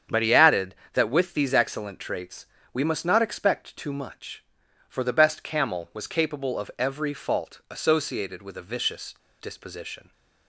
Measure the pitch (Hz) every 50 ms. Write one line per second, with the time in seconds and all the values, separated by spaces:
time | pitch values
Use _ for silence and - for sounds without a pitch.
0 | _ - 113 113 113 110 117 135 160 160 123 98 95 92 - _ - - - 127
1 | 117 110 120 160 180 - - 151 143 127 131 123 117 - - 120 107 101 98 -
2 | - - 101 90 - - - - - _ _ _ _ _ _ 123 143 160 160 -
3 | - 170 190 226 170 - - - - 202 160 - _ - - - - 147 139 143
4 | 135 98 - _ - - - - _ _ _ _ _ _ _ _ _ _ - 127
5 | 120 123 120 156 156 151 - - _ - - 151 143 113 95 87 85 _ _ 107
6 | - - - 165 160 151 - 139 139 131 - - 104 - - - 123 139 135 147
7 | 151 147 143 - - - 117 95 82 - - - _ _ - - - 160 160 160
8 | - - 135 110 98 90 92 90 98 98 90 92 90 95 117 123 - - 92 -
9 | - - - _ _ _ _ _ - 104 - - - 95 87 87 85 - - -
10 | - 95 _ _ _ _ _ _ _